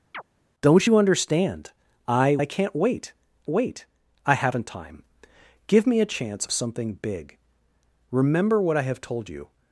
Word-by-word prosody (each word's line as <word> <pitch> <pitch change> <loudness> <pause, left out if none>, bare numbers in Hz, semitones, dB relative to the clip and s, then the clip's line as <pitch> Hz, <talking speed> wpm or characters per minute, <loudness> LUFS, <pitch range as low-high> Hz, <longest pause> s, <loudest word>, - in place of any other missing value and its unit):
Don't 165 +9 +7
you 230 -2 +5
understand? 185 - +1 0.4
I 130 +4 +3
I 145 - +1
can't 195 +7 -3
wait 210 +12 -2 0.4
wait. - - -3 0.4
I - - +5
haven't - - -2
time. - - -15 0.6
Give 215 +2 +5
me 240 -3 +3
a 215 - +3
chance 115 - -5
something 115 -3 -3
big. - - -10 0.7
Remember 165 - +2
what 165 -5 0
I 145 - +1
have 130 -2 -5
told 120 -3 -8
you. 75 0 -14
150 Hz, 140 wpm, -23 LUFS, 120-200 Hz, 0.7 s, Don't